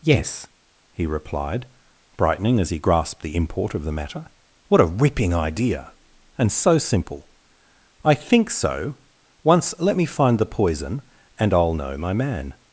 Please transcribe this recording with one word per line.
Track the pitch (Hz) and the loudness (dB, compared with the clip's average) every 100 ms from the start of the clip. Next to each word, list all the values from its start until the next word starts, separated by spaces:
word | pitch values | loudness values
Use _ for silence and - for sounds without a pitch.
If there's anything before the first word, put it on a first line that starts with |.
"Yes," | 156 127 76 - - _ _ _ _ | 4 2 0 -10 -18 _ _ _ _
he | - | -4
replied, | 80 76 - 73 71 107 123 _ _ _ _ | -2 -4 -4 -6 -4 -6 -8 _ _ _ _
brightening | - 82 - 104 120 | 0 0 2 2 2
as | 82 | 0
he | 82 | -2
grasped | 92 85 78 - | 2 2 0 -8
the | 80 | -6
import | 80 80 - 101 | -2 -2 -2 -4
of | 85 | -4
the | 76 78 | -6 -6
matter. | 76 160 160 _ _ _ _ | -8 -12 -14 _ _ _ _
"What | 202 | 2
a | 85 | 2
ripping | 95 143 - 95 | 2 0 0 0
idea! | 87 80 80 123 78 - _ _ _ _ - | 0 -2 -2 -2 -4 -8 _ _ _ _ -2
And | 110 | -2
so | - 190 165 | 2 2 2
simple." | - 101 - 71 - _ _ _ _ _ _ _ | 2 -2 -2 -12 -14 _ _ _ _ _ _ _
"I | 156 | 0
think | 143 - 240 220 | 0 4 2 2
so. | - 80 67 104 139 _ _ _ _ | -2 -4 -4 -8 -10 _ _ _ _
Once | 151 175 - - | 4 4 2 -2
let | 180 | -2
me | 180 | 0
find | 160 - 131 113 | -2 2 2 4
the | 110 | 0
poison, | - 95 76 73 123 - _ _ - | 0 0 0 -6 -8 -10 _ _ -2
and | 107 | 2
I'll | 90 85 | 4 2
know | 80 69 69 | 0 -4 -6
my | 85 | -4
man. | 104 139 95 67 - _ | -2 -2 -4 -8 -14 _